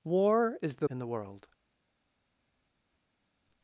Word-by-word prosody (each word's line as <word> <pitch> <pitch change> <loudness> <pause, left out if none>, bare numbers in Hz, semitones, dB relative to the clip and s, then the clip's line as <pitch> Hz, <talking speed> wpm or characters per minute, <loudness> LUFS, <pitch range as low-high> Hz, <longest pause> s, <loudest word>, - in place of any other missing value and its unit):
War 210 +7 +3
is 150 -6 -4
the 150 - 0
in 125 -1 -8
the 125 - -7
world." 105 -3 -9
145 Hz, 100 wpm, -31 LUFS, 115-195 Hz, -, War